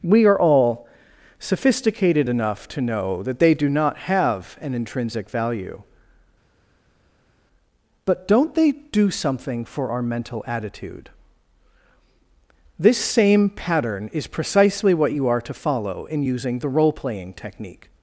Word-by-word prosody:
We 215 +5 +6
are 200 -1 +6
all 120 -8 +3 0.5
sophisticated 200 - +1
enough 110 -4 -3
to 145 - -6
know 110 -6 -3
that 130 -1 -6
they 165 -1 +7
do 145 -2 -1
not 150 +1 0
have 120 - -1
an 140 -4 -6
intrinsic 115 -3 -5
value, 115 -5 -5 2.2
but 185 -1 -1
don't 250 +10 +3
they 320 -3 +4 0.2
do 210 -1 +3
something 130 -7 -4
for 130 +1 -6
our 120 +2 -3
mental 120 -1 -5
attitude? 115 -3 -9 1.7
This 225 +4 +5
same 205 -2 +4
pattern 120 - -3
is 155 - -5
precisely 200 +3 +2
what 155 -4 +1
you 140 -3 -1
are 120 0 +1
to 120 - -10
follow 115 - -4
in 150 -2 -4
using 125 -2 -3
the 145 - -4
role 155 +2 +3
playing 100 -11 -8
technique. - - -14
140 Hz, 135 wpm, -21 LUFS, 120-185 Hz, 2.2 s, they